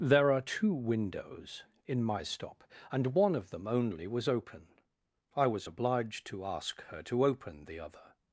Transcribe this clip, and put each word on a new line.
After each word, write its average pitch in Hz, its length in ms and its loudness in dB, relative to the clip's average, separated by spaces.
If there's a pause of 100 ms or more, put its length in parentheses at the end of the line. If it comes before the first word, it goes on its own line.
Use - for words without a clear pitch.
There 143 300 6
are 135 100 2
two 214 320 0
windows 101 880 -4 (220)
in 127 180 0
my 104 200 0
stop, - 400 -10 (280)
and 131 220 0
one 185 220 6
of 101 160 -4
them 90 160 -8
only 107 400 0
was 117 200 -2
open. 104 380 -2 (680)
I 143 100 4
was 107 220 0
obliged 117 640 -2
to 95 180 -8
ask - 380 -6
her 80 200 -12
to 123 220 2
open 85 400 -2
the 82 160 -10
other. - 340 -16 (180)